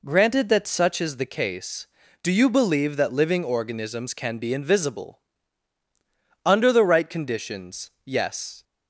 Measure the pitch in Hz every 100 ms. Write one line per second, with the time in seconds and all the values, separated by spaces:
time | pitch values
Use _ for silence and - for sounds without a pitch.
0 | 139 170 220 262 214 214 - - 180 -
1 | 165 127 131 - 110 92 - - - _
2 | _ _ 170 190 262 240 220 147 147 143
3 | 131 131 160 180 143 120 113 113 110 117
4 | 123 - 123 113 117 135 143 202 147 101
5 | - - _ _ _ _ _ _ _ _
6 | _ _ _ _ 170 208 247 233 190 170
7 | 160 165 139 110 - 101 90 - - _
8 | - 127 92 - - - _ _